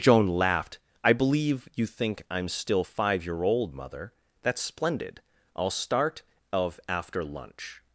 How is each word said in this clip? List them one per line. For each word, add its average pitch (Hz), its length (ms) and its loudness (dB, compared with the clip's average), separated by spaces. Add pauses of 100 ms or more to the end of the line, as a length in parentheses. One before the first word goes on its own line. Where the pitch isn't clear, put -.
Joan 113 260 8
laughed. 90 520 0 (240)
"I 117 100 6
believe 139 640 0
you 117 100 0
think 110 440 -4
I'm 92 200 -4
still 95 340 0
five 98 440 -2
year 85 180 -4
old, 104 320 0
mother. 67 400 -12 (300)
That's - 180 0
splendid. - 600 -4 (340)
I'll 92 140 0
start - 520 -2 (300)
of 92 340 -2
after 87 380 -4
lunch." - 580 -12 (120)